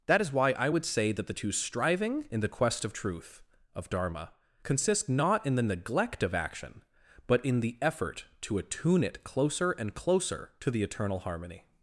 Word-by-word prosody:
That 200 Hz, -, +6 dB
is 200 Hz, -, -1 dB
why 135 Hz, -1 st, +5 dB
I 130 Hz, +2 st, +1 dB
would 165 Hz, +1 st, +2 dB
say 110 Hz, -11 st, +2 dB
that 110 Hz, -, -4 dB
the -, -, -5 dB
two 105 Hz, -, -4 dB
striving 215 Hz, -, +1 dB
in 110 Hz, -, -2 dB
the 105 Hz, -, 0 dB
quest 120 Hz, -2 st, +1 dB
of 110 Hz, -, -4 dB
truth, 90 Hz, -5 st, -7 dB, 0.3 s
of -, -, -9 dB
dharma, 85 Hz, -3 st, -4 dB, 0.3 s
consist 175 Hz, +8 st, +2 dB
not 145 Hz, +10 st, +3 dB
in 135 Hz, -2 st, +2 dB
the 125 Hz, -, +2 dB
neglect 95 Hz, -6 st, -1 dB
of -, -, +1 dB
action -, -, -5 dB, 0.5 s
but 125 Hz, +3 st, +4 dB
in 125 Hz, -3 st, +2 dB
the 115 Hz, +1 st, -3 dB
effort 155 Hz, +1 st, -2 dB, 0.2 s
to -, -, -2 dB
attune 170 Hz, +1 st, +2 dB
it -, -, -5 dB
closer 150 Hz, +6 st, +1 dB
and 105 Hz, -, -6 dB
closer 185 Hz, +1 st, 0 dB
to 140 Hz, -, -1 dB
the 110 Hz, -4 st, 0 dB
eternal 100 Hz, -2 st, -3 dB
harmony. 85 Hz, -1 st, -9 dB
130 Hz, 195 wpm, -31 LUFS, 105-165 Hz, 0.5 s, That